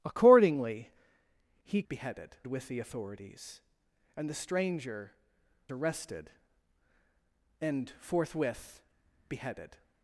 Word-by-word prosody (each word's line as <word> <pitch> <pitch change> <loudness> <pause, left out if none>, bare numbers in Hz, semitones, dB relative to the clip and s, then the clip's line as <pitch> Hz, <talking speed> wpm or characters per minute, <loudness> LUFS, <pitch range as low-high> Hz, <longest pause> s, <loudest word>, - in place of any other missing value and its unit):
Accordingly, 150 - +7 0.7
he 205 0 -2
beheaded 140 - -10
with 130 0 -7
the 125 -2 -7
authorities, 100 -3 -12 0.6
and 150 0 -5
the 150 - -8
stranger 150 - -4 0.6
arrested 160 +4 -6 1.3
and 140 -5 -3
forthwith 160 -7 -3 0.5
beheaded. - - -10
145 Hz, 80 wpm, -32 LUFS, 120-165 Hz, 1.3 s, Accordingly